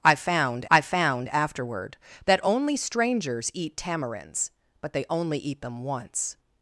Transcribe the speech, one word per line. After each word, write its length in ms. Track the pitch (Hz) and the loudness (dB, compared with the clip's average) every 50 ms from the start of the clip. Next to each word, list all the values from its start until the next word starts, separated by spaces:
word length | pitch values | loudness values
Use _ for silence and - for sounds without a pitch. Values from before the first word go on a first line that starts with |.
| - | 6
I 120 | 160 151 | 6 4
found 500 | - - 185 175 165 143 127 120 123 - - | 4 2 0 2 2 2 2 0 -4 2 4
I 120 | 160 156 | 4 4
found, 480 | 143 - - 180 170 147 131 123 123 | 4 2 0 2 2 2 2 0 -2
afterward, 680 | 127 - 147 151 147 - - 123 120 117 95 98 - - _ _ - - - - | 0 0 0 0 0 -2 -6 -6 -6 -6 -6 -6 -8 -12 _ _ -20 -20 -4 2
that 140 | - 190 185 | 4 4 4
only 360 | - 190 214 254 285 294 294 | 4 2 2 2 0 0 -2
strangers 760 | 247 - - - 233 233 247 254 226 165 139 120 117 113 - - | -2 -4 -4 -2 0 0 2 0 0 0 -2 -4 -4 -4 -6 -6
eat 220 | 185 165 151 _ | -6 -6 -6 _
tamarinds, 760 | - - 180 170 160 139 120 113 101 71 80 76 - - - _ _ _ _ _ _ | -8 -6 -4 -4 -4 -4 -6 -6 -10 -12 -10 -6 -6 -6 -6 _ _ _ _ _ _
but 120 | - - - | -10 -4 -4
they 120 | 139 135 - | -4 -2 0
only 280 | 160 165 170 165 151 | -2 0 0 0 -2
eat 240 | 139 - 143 139 139 | -2 -2 -4 -6 _
them 220 | - 123 120 120 127 | -8 -10 -8 -8 -6
once. 540 | 139 139 123 117 - - - - - - _ _ _ _ _ | -6 -6 -6 -6 -8 -6 -6 -6 -6 -8 _ _ _ _ _